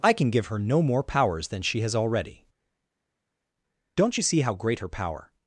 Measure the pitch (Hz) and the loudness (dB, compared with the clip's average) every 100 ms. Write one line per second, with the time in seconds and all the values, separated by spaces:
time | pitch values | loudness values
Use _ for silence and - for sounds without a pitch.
0 | 208 226 127 113 101 107 104 147 151 123 | 2 4 2 2 0 -2 2 2 4 0
1 | - 139 117 80 80 95 90 117 110 113 | 0 2 2 0 -6 -6 -4 -2 0 0
2 | 113 113 82 - _ _ _ _ _ _ | 0 0 -4 -12 _ _ _ _ _ _
3 | _ _ _ _ _ _ _ _ _ - | _ _ _ _ _ _ _ _ _ 0
4 | 220 240 - 160 123 92 113 117 92 - | 0 0 0 0 0 -2 -2 -2 -6 -6
5 | 90 76 - _ | -6 -6 -14 _